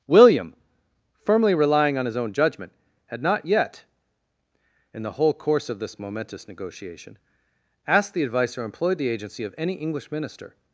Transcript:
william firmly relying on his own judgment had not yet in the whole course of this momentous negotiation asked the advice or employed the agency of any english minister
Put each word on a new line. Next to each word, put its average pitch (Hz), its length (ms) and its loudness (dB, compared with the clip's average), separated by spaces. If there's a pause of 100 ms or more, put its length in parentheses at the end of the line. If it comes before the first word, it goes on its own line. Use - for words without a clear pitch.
william 151 480 8 (680)
firmly 220 300 4
relying 147 440 2
on 127 80 -2
his 117 120 -4
own 113 160 -4
judgment 139 380 -2 (360)
had 120 140 -12
not 175 240 -2
yet 180 380 -2 (1080)
in 110 100 -10
the 107 100 -8
whole 151 200 2
course 151 360 -2
of 107 100 -6
this 101 200 -10
momentous 101 480 -10
negotiation 90 720 -14 (720)
asked 196 260 0
the 170 100 -2
advice 123 340 -2
or 123 60 -8
employed 165 340 -4
the 143 100 -4
agency 107 360 -6
of 101 140 -8
any 170 160 -6
english 156 380 -8
minister 151 440 -12 (180)